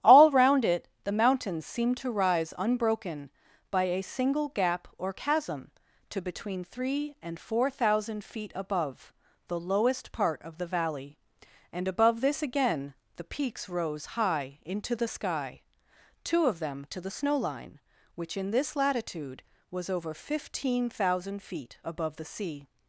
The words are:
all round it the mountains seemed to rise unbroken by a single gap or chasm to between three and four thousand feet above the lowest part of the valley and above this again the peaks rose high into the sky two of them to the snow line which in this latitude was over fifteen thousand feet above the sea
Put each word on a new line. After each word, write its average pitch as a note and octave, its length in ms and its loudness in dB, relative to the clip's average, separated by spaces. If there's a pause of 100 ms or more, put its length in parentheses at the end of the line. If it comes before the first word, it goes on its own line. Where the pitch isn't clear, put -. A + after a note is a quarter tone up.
all C#4 280 12
round C4+ 340 6
it F3 220 2 (160)
the - 80 -4
mountains G#3+ 540 2
seemed A#3+ 320 0
to C4 140 -4
rise F#3 460 0
unbroken A3 720 -2 (400)
by F#3 140 2
a F#3 180 0
single C#4 480 0
gap F3+ 380 0 (100)
or F#3+ 160 -4
chasm C#4+ 580 -4 (380)
to G3 120 -4
between F#3 420 -6
three C#4+ 580 -4
and E3+ 180 -8
four A#3+ 300 0
thousand G#3+ 540 0
feet G#3+ 320 -10
above E3+ 580 -4 (340)
the F3 120 -4
lowest G3+ 520 0
part F3 300 0
of D#3+ 160 -14
the F3+ 80 -2
valley D#3+ 540 -4 (520)
and F#3 160 -2
above A3+ 340 4
this C#4+ 200 0
again G#3+ 540 -2 (220)
the E3+ 60 -10
peaks - 460 -6
rose E3 480 -4
high D3+ 460 -2
into G3+ 320 -4
the A3+ 140 -2
sky D3 520 -4 (640)
two E4+ 220 2
of G3 120 2
them C#3+ 320 -4
to - 100 -8
the F3+ 120 -6
snow C#4+ 260 -2
line C3+ 420 -6 (360)
which E3+ 200 -8
in F#3+ 140 -2
this B3+ 260 0
latitude A3 680 -4 (260)
was F3+ 200 -6
over E3 260 -2
fifteen B3 760 -2
thousand F#3 540 -2
feet D3 400 -8
above D#3+ 320 -4
the D#3+ 80 -10
sea D3+ 420 -8 (240)